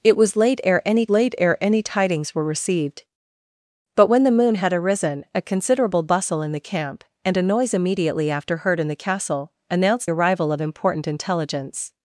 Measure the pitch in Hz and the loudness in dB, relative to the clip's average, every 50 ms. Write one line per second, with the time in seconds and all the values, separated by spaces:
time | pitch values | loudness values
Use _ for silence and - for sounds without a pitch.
0 | - 220 202 - 220 202 - 214 220 247 269 - - 185 185 170 - - 220 226 | 6 4 6 6 2 2 2 0 2 2 0 0 0 0 0 2 0 2 0 0
1 | 226 - 202 214 247 247 - - 175 175 160 - - 202 214 220 208 - - 208 | 2 2 2 2 2 0 0 0 2 2 2 0 0 2 2 0 0 -2 -2 0
2 | 190 185 175 151 151 - - 160 151 156 156 - - - 185 170 151 143 _ - | 0 0 0 -2 -4 -4 -4 -4 -2 -2 -4 -4 -2 -2 -2 -2 -2 -4 _ -12
3 | _ _ _ _ _ _ _ _ _ _ _ _ _ _ _ _ _ _ _ - | _ _ _ _ _ _ _ _ _ _ _ _ _ _ _ _ _ _ _ 4
4 | 208 190 233 254 269 262 233 233 240 240 220 185 190 180 180 175 170 190 202 196 | 4 6 6 4 4 4 4 4 4 2 2 0 0 0 0 0 0 0 0 0
5 | - 156 143 143 - _ - 185 - - 196 190 - - 254 262 254 208 180 170 | -2 -4 -4 -6 -12 _ -6 -6 -4 -2 -4 -2 2 0 2 2 2 2 2 0
6 | 160 156 180 185 185 - 180 156 156 151 151 147 - - - 170 151 139 - - | 0 2 0 0 0 -4 -4 -4 -4 -4 -6 -6 -8 -6 -6 -6 -6 -6 -10 -14
7 | - _ _ _ _ 190 180 185 180 185 202 233 254 226 - 185 180 180 196 196 | -20 _ _ _ _ -2 0 0 0 2 2 0 0 0 0 0 0 0 0 0
8 | 175 156 - 160 156 151 147 147 - - 170 160 - 196 180 165 156 151 151 - | -2 -2 0 -2 -2 -2 -2 -4 -4 -4 -6 -2 0 -2 0 0 -2 -4 -6 -6
9 | - 202 185 196 - - 156 139 139 - _ _ _ _ 175 180 185 196 226 247 | -4 -6 -4 -4 -4 -4 -4 -4 -6 -10 _ _ _ _ 0 0 2 2 0 0
10 | - - 165 165 175 180 190 180 165 151 151 147 156 156 156 - - 190 - 156 | -2 -4 0 0 2 2 2 0 0 -2 -2 -2 -4 -6 -6 -2 -2 -2 -2 -2
11 | 151 170 151 151 - - 185 170 156 - - 143 135 135 - - - - _ _ | -4 -6 -6 -6 -4 -4 -4 -4 -4 -4 -6 -8 -8 -8 -12 -12 -12 -14 _ _
12 | _ _ | _ _